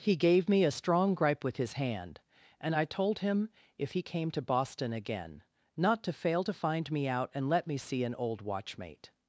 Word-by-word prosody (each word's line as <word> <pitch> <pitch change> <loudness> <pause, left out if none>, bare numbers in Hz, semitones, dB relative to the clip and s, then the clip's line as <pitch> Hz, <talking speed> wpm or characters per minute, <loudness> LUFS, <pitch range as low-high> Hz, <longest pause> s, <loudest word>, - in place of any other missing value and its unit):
He 205 -2 +4
gave 175 +3 +5
me 195 -2 +7
a 155 - +5
strong 180 +5 +3
gripe 150 -5 +2
with 130 -3 -3
his 125 -4 -2
hand; 110 - -5 0.4
and 160 +3 -1
I 155 0 +3
told 195 +6 0
him, 200 +2 +1 0.3
if 140 - -4
he 180 - -1
came 165 -2 -3
to 150 - -3
Boston 130 -1 -1
again, 100 -9 -7 0.3
not 215 +7 +3
to 180 - -1
fail 170 +2 0
to 210 - -2
find 160 -2 -2
me 145 -3 0
out, 130 -1 -1
and 135 0 -2
let 170 0 +2
me 145 - -2
see 130 -1 -3
an 120 0 -3
old 115 -3 -4
watchmate. 100 -2 -8
150 Hz, 215 wpm, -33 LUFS, 125-175 Hz, 0.4 s, me